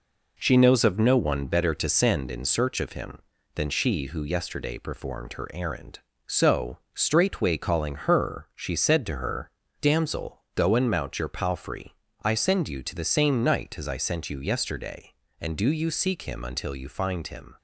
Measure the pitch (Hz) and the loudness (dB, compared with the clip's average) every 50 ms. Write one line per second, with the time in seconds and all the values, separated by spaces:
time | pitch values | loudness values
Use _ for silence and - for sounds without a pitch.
0 | _ _ _ _ _ _ _ _ - - 131 123 127 123 131 123 - 107 90 104 | _ _ _ _ _ _ _ _ 2 4 8 8 10 8 8 8 6 4 4 4
1 | 110 120 131 127 82 73 71 69 69 - 87 87 85 85 78 - - 76 - - | 4 4 4 4 4 2 0 0 0 2 2 2 2 2 0 0 -2 0 2 2
2 | 123 120 98 76 67 64 62 58 64 - - - 123 131 - - 78 - - - | 4 4 2 2 0 -4 -6 -4 -4 -2 0 0 0 0 0 -4 -4 -4 -4 -8
3 | 53 50 - - _ _ _ _ _ _ _ - 76 73 - - - 131 107 78 | -8 -8 -10 -16 _ _ _ _ _ _ _ -2 -2 0 0 0 0 2 0 0
4 | 67 67 78 82 73 73 85 87 - - - 71 - 60 60 57 - - 67 - | -2 -4 -4 -4 -2 -2 -2 -2 -2 -4 -8 -6 -6 -6 -8 -6 -6 -8 -8 -6
5 | - 69 64 57 58 55 - - - - - 87 90 82 62 - - - - - | -6 -6 -6 -6 -8 -10 -8 -10 -10 -8 -6 -4 -4 -4 -4 -6 -10 -14 -18 -18
6 | _ _ _ _ _ - - - 170 156 101 69 62 62 - - _ _ _ - | _ _ _ _ _ -4 0 4 4 4 4 2 0 -6 -8 -12 _ _ _ -4
7 | - - - 165 185 196 - - 110 90 82 - - - 87 82 76 76 71 - | -2 2 4 4 4 2 0 0 2 2 2 0 0 0 0 2 0 -2 -4 -4
8 | - - 175 135 71 50 50 - - _ _ - - - 165 - - - 156 160 | 2 2 2 2 2 -2 -6 -10 -14 _ _ -10 -4 -4 -2 0 2 2 2 2
9 | 117 - 73 64 64 57 52 60 - _ _ _ _ _ _ _ - 147 151 160 | 0 -2 -6 -4 -4 -4 -6 -6 -8 _ _ _ _ _ _ _ 2 2 2 2
10 | 165 - - 58 50 - - _ _ _ _ - 87 92 107 123 131 120 95 82 | 0 -2 -4 -6 -6 -8 -12 _ _ _ _ 2 4 4 4 4 2 2 2 0
11 | 71 69 - - 82 73 - - 98 90 90 - - - 58 50 - - _ _ | -2 -2 -4 -4 -4 -4 -2 -2 0 0 0 -2 -4 -8 -8 -8 -10 -14 _ _
12 | _ _ _ _ - 107 110 107 - - 190 196 143 95 73 65 64 - - 85 | _ _ _ _ -2 -2 0 2 2 2 2 2 0 -2 -4 -6 -6 -6 -6 -4
13 | 82 - - 156 151 147 139 117 117 151 139 71 58 - - - 73 69 67 - | -2 0 2 2 2 4 2 2 2 2 2 0 -2 -8 -10 -8 -6 -4 -4 -4
14 | - - 90 82 76 - 73 67 69 90 117 123 - - 76 69 - 104 - - | -2 -2 -2 -4 -4 -6 -6 -4 -2 -2 -2 -2 -2 -4 -4 -6 -6 -8 -10 -12
15 | - - _ _ _ _ _ _ 85 80 80 - 98 127 160 151 160 165 - - | -16 -20 _ _ _ _ _ _ -6 -4 -2 2 2 2 2 0 -2 -2 -2 -2
16 | - 185 185 - - - 60 53 58 62 65 - - 73 69 67 65 67 - - | -2 -2 -2 -2 -6 -8 -6 -6 -6 -6 -6 -4 -4 -4 -4 -4 -8 -8 -4 -4
17 | 95 95 92 85 76 - - 90 87 - - _ | -2 -2 -2 -4 -4 -8 -10 -12 -14 -16 -20 _